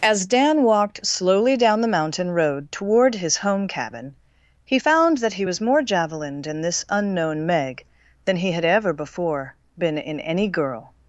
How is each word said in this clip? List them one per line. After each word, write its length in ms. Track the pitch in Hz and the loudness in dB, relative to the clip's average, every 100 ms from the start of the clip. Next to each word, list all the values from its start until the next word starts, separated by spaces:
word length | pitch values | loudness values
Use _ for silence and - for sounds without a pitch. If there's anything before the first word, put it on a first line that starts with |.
As 220 | 220 208 | 2 0
Dan 380 | 190 247 294 311 | 2 4 4 4
walked 420 | 240 208 208 - | 4 4 2 -4
slowly 500 | - - 185 196 240 | -6 0 2 4 4
down 260 | 262 233 214 | 4 2 2
the 140 | 226 | 0
mountain 360 | 180 156 156 180 | 0 -2 -4 -2
road 420 | 170 151 139 143 | 0 0 -2 -8
toward 440 | - 202 226 262 | -8 2 4 4
his 200 | 220 165 | 2 -4
home 320 | - 202 196 196 | -2 0 -2 -2
cabin, 480 | - 113 117 131 - _ _ _ _ | -6 -8 -10 -16 -18 _ _ _ _
he 140 | - 262 | -4 0
found 400 | 302 320 330 285 | 2 4 4 2
that 80 | 226 | -2
he 140 | 190 | -2
was 160 | 190 175 | -4 -2
more 220 | 220 294 | 0 0
javelined 680 | 247 185 160 156 147 143 147 | 2 0 -2 -4 -8 -8 -6
in 140 | 156 | -4
this 220 | 165 175 - | -4 -4 -4
unknown 580 | 202 202 185 160 156 160 | -2 0 -2 -2 -2 0
Meg 380 | 170 131 127 _ _ _ _ | 0 -2 -10 _ _ _ _
than 140 | - 180 | -4 -2
he 120 | 185 | -2
had 140 | 170 | 0
ever 280 | 165 202 208 | 2 2 2
before 600 | 151 147 - 175 143 131 - _ - | -4 -8 -4 -4 -4 -6 -16 _ -4
been 180 | 170 151 | -2 -2
in 220 | 151 151 | -6 -8
any 300 | 160 170 208 | -4 -2 0
girl. 460 | 175 139 117 127 _ | -2 -2 -6 -14 _